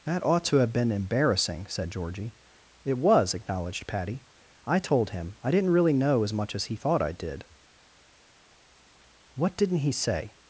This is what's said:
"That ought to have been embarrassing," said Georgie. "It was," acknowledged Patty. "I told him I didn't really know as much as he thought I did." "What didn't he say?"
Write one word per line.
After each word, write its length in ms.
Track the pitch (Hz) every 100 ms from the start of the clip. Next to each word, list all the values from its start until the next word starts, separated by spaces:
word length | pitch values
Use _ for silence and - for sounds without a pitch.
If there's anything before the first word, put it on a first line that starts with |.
"That 200 | - 175
ought 180 | 135 170
to 120 | - 139
have 160 | 120
been 180 | 120 120
embarrassing," 760 | 101 95 123 147 98 - 80 98
said 240 | - 85
Georgie. 420 | 92 85 92 110 - - _ - _
"It 140 | 139 127
was," 360 | 165 202 92
acknowledged 540 | 92 - 92 87 90 -
Patty. 360 | 101 90 127 - - - -
"I 140 | - 175
told 320 | 180 135 104
him 260 | 90 85 104
I 80 | 123
didn't 180 | 180 185
really 240 | 175 170
know 300 | 135 139 131
as 100 | 104
much 220 | 107 104
as 100 | 101
he 100 | -
thought 280 | 110 139 160
I 100 | 78
did." 340 | 87 85 69 - - _ _ _ _ _ _ _ _ _ _ _ - - - - _ _
"What 200 | 127 175 -
didn't 200 | 202 175
he 120 | 139
say?" 420 | - - 90 104 -